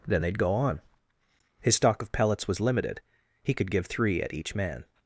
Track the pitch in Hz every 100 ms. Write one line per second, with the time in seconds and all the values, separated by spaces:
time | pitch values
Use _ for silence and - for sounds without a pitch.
0 | - 90 85 101 90 101 87 78 _ _
1 | _ _ _ _ _ _ 120 - 120 110
2 | 107 - 110 104 - 92 113 120 67 -
3 | _ _ _ _ - - 95 92 85 -
4 | 110 85 - 73 - - 92 64 - _